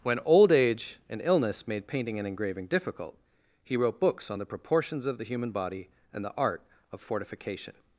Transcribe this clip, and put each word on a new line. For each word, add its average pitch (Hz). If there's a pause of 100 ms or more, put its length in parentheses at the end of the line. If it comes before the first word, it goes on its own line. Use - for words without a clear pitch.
When 120
old 185
age 123 (100)
and 110
illness 143
made 104
painting 117
and 101
engraving 95
difficult, 90 (480)
he 127
wrote 120
books -
on 101
the 101
proportions 147
of 131
the 113
human 120
body 95 (240)
and 101
the 104
art 110 (300)
of -
fortification. 104 (240)